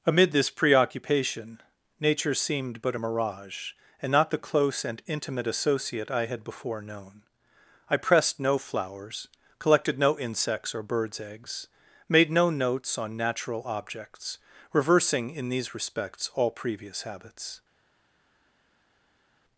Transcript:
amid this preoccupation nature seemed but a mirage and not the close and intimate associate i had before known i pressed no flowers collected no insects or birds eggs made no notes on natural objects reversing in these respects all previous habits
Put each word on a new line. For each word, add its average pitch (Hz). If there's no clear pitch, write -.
amid 165
this 139
preoccupation 131
nature 151
seemed 131
but 127
a 120
mirage 110
and 135
not 147
the 156
close 143
and 117
intimate 139
associate 117
i 120
had 117
before 113
known 104
i 147
pressed -
no 139
flowers 101
collected 151
no 143
insects 117
or 113
birds 113
eggs 107
made 160
no 170
notes 131
on 110
natural 113
objects 107
reversing 147
in 143
these 127
respects -
all 120
previous 104
habits -